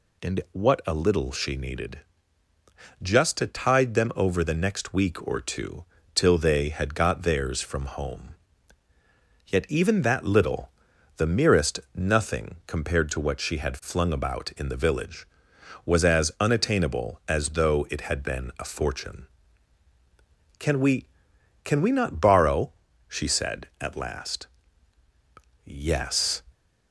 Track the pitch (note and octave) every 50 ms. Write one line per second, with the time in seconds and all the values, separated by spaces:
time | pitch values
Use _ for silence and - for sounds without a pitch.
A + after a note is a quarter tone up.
0 | _ _ _ _ - F2+ F#2 F#2 - _ _ F#2+ G2+ B2+ C#3 - - - E2 D#2
1 | D#2+ G2+ G2+ D#2 C2+ B1+ C2 - - C#2+ C#2 C2+ C2+ B1+ B1+ B1 A#1 A1+ B1+ C#2
2 | - _ _ _ _ _ _ _ _ _ _ _ _ _ _ _ - - - _
3 | - F2+ G2+ B2 D#3+ - - - B2+ G2+ - - - B2+ C3 C3+ C3+ A#2+ G#2+ A2+
4 | A2+ A#2 - - G2 F#2+ F2 F2 E2 D#2+ D#2+ D#2+ F2+ G2 G2+ - - - - F#2+
5 | G2 F2+ E2 - - - - - - - - - - - - E2 - _ _ _
6 | _ _ _ - - F2+ F2 E2 D#2 D#2+ D2+ D2 C#2+ D2+ D2+ - D2+ C#2+ D2+ -
7 | E2+ F2 E2+ - F2+ F2 D#2 C#2 C2+ C2 B1+ - - - - C#2+ C2+ C2+ - -
8 | C#2+ C2 B1 - B1 C2 - _ _ _ _ _ _ _ - _ _ _ _ _
9 | _ _ _ _ _ _ _ _ _ - - F#2 - - D3 D#3 F3+ G#3+ A3 G3
10 | B2+ A#2 B2+ - - F#2+ G2+ G#2+ E2 B1+ B1+ - - - _ _ _ _ _ _
11 | _ _ _ - D#2+ D#2+ F2 A2 D#3 E3 A2 D#2+ D2 - - - - _ _ -
12 | F#2 G2 G#2+ A2 - - - A#1+ G#1 - - - _ - - E2 D2 D#2+ F2 E2
13 | D#2+ D2 - D#2 D2 D2 C#2 - - - E2+ D2 C#2+ C#2+ C2 - - - - F2
14 | F2 F2 D#2+ C#2+ - C2+ B1+ - - - - - C#2+ C2+ B1+ C2 D#2 E2 C#2 C2+
15 | - G2 - - - _ _ _ _ _ _ - - - - - _ - E2+ E2+
16 | F2 F2 E2 D#2+ D#2+ D#2+ - _ G#2 A2 A#2+ A2 - - G#2+ G2 E2+ C#2+ C2+ B1
17 | A#1+ A1 - - _ - D#2 D2+ D2 D2+ D#2 E2 D#2+ D#2 D2+ D2 C#2+ - D2 C#2+
18 | - - D#2+ C#2 C#2 C#2+ C2 C2 C2 B1 - - - - - - D#2 D2 C2+ -
19 | - - - - B1+ _ _ _ _ _ _ _ _ _ _ _ _ _ _ _
20 | _ _ _ _ _ _ _ _ _ _ _ _ - D3 D3 C3 C3+ C#3 C3 -
21 | - _ _ _ _ _ _ _ _ _ _ _ _ - D3+ C#3+ D#3+ A#3 C4+ C4+
22 | A#3+ - G2 D#2 - G#2 G2 F#2 D#2+ D2 C#2+ D#2 A#2+ - _ _ _ _ _ _
23 | _ _ - - D2 C#2+ - - - - G#1+ - - - _ _ D2 C#2 - -
24 | C2 A#1 - - - - - - - _ _ _ _ _ _ _ _ _ _ _
25 | _ _ _ _ _ _ _ - _ _ _ _ _ - - C#2+ D2 D#2+ D#2+ B1+
26 | B1 C2 - - - - - - _ - _ _ _ _ _ _ _ _